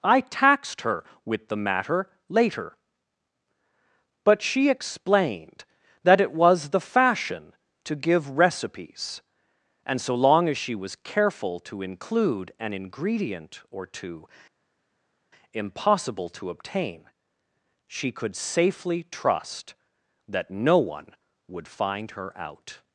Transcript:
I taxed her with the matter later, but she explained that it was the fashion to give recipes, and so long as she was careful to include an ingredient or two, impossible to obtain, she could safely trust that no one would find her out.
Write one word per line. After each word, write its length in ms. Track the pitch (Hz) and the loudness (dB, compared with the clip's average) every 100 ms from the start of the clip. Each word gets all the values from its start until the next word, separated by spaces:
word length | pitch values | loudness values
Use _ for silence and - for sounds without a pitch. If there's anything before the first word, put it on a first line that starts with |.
I 180 | 185 262 | 6 4
taxed 600 | 262 - 269 277 - - | 2 4 4 4 -2 -6
her 220 | 113 87 - - | -2 -2 -6 -16
with 240 | - 110 _ | -4 -4 _
the 60 | |
matter 540 | 107 101 95 98 175 190 _ _ | -2 0 -2 0 -2 -4 _ _
later, 480 | 202 233 - 82 _ _ _ _ _ _ _ _ _ _ _ _ _ _ _ | 2 2 0 -10 _ _ _ _ _ _ _ _ _ _ _ _ _ _ _
but 180 | - 208 | 4 4
she 280 | - 269 277 | 2 2 2
explained 920 | 262 - - - 202 160 92 80 - - _ _ _ | 2 -4 -8 2 4 4 -2 -10 -20 -20 _ _ _
that 160 | 180 190 | 6 6
it 120 | 196 | 6
was 380 | 160 175 180 147 | 6 6 6 2
the 100 | 190 | -2
fashion 760 | - 254 254 226 - 87 78 _ _ _ | 2 2 4 2 -4 -8 -12 _ _ _
to 120 | - | -8
give 420 | 151 160 175 139 139 | -4 2 2 2 4
recipes, 840 | 175 - 117 - 87 - - - _ _ _ _ _ _ | 4 4 -8 -10 -16 -12 -14 -14 _ _ _ _ _ _
and 160 | - 131 | -6 -4
so 140 | - | -2
long 340 | 123 135 156 175 | 2 6 6 4
as 80 | 135 | -2
she 160 | - | -6
was 220 | 110 95 | -6 -8
careful 640 | - - - 208 - 95 87 | -12 -4 0 0 0 -6 -6
to 240 | - 101 | -10 -8
include 680 | 95 92 - 226 202 104 92 - | -8 -10 -4 0 0 -2 -8 -8
an 140 | 110 | -8
ingredient 880 | 98 95 123 185 226 151 90 80 - _ | -6 -10 -6 -4 -2 -4 -6 -12 -20 _
or 160 | 98 | -12
two, 420 | 90 - 92 82 - - - _ _ _ _ _ _ _ _ _ _ | -10 -10 -12 -12 -16 -20 -20 _ _ _ _ _ _ _ _ _ _
impossible 760 | 110 101 - 208 202 - 95 87 | -10 -8 -2 2 2 0 -8 -10
to 220 | - 92 | -8 -10
obtain, 540 | 85 - 196 139 82 _ _ _ _ _ _ _ _ _ | -10 -8 -6 -6 -10 _ _ _ _ _ _ _ _ _
she 240 | - 135 | -8 -8
could 240 | - 110 - | -4 -8 -6
safely 680 | - - 175 - 180 170 165 | -4 0 0 -2 -6 -8 -8
trust 640 | - 135 - - - - - _ _ _ _ - | -2 0 0 -6 -16 -16 -20 _ _ _ _ -8
that 240 | 98 - | -6 -6
no 260 | 95 127 175 | -2 2 2
one 380 | 98 76 76 _ _ _ _ | 2 -8 -14 _ _ _ _
would 200 | 90 78 | -14 -14
find 440 | - 101 101 107 | -4 -2 -2 -6
her 240 | - 95 92 | -10 -12 -10
out. 420 | 80 76 - - _ | -12 -12 -20 -20 _